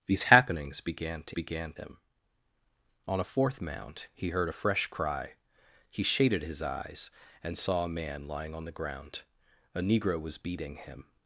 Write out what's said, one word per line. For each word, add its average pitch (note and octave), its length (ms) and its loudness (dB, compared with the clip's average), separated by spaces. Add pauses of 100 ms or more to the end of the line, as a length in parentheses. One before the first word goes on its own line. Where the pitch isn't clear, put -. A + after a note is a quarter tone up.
These G2 160 4
happenings D#2+ 580 8
began E2 420 -6
to - 120 -12
began D#2+ 420 -4
him. - 260 -14 (1080)
On F#2+ 140 0
a - 100 -4
fourth C3+ 300 2
mound - 540 -8
he F2+ 160 -2
heard F2 180 0
a E2 140 -6
fresh G2+ 260 2
cry. C#2+ 460 -4 (580)
He A2 140 -2
shaded A2+ 380 4
his D2+ 200 -6
eyes - 480 -6 (320)
and E2+ 160 -4
saw F2+ 260 2
a E2+ 100 -2
man D2 340 -6
lying D2+ 260 -6
on D#2+ 100 -6
the D#2+ 140 -10
ground; C#2+ 440 -8 (520)
a F#2 60 0
negro G2 400 2
was D#2+ 180 -4
beating D#2 380 -6
him. B1 300 -14 (200)